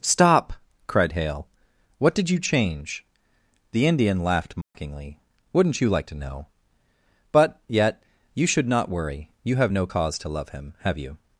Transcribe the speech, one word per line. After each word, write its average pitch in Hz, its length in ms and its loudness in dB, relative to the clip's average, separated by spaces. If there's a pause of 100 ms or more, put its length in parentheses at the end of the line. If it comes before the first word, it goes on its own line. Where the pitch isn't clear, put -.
"Stop!" 170 500 4 (340)
cried 90 240 2
Hale. 78 360 -4 (520)
"What 151 160 2
did 190 120 0
you 175 120 0
change?" 82 640 -4 (680)
The 117 140 0
Indian 110 380 2
laughed 87 340 -2
mockingly. 73 640 -14 (340)
"Wouldn't 175 260 2
you 117 120 2
like 80 160 0
to 73 160 -12
know? 67 260 -12 (840)
But, 151 340 4
yet, 107 340 2 (320)
you 143 120 0
should 135 240 0
not 120 180 0
worry. 76 420 -6 (140)
You 127 140 0
have 110 160 2
no 95 160 0
cause 80 320 -2
to - 100 -10
love 76 220 -6
him, 71 300 -14
have 95 180 -2
you?" 69 180 -10 (240)